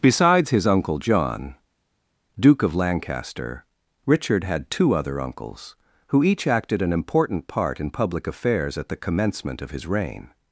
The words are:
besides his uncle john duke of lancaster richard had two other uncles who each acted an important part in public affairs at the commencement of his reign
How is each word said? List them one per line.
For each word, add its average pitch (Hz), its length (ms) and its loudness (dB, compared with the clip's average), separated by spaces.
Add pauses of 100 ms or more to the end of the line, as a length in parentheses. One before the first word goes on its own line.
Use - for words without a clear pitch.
besides 170 480 4
his 104 160 2
uncle 95 320 2
john 69 600 -2 (840)
duke 135 240 8
of 85 100 0
lancaster 69 920 -4 (420)
richard 127 380 0
had 80 260 -4
two 151 240 2
other 69 260 -4
uncles 57 540 -10 (320)
who - 160 2
each 190 240 0
acted 113 340 0
an 87 120 2
important 90 560 -2
part 80 320 -4
in 76 100 -4
public 85 380 -4
affairs 76 500 -2
at 73 100 -8
the - 60 -6
commencement 87 680 -4
of 69 120 -10
his 73 160 -10
reign 73 440 -6 (180)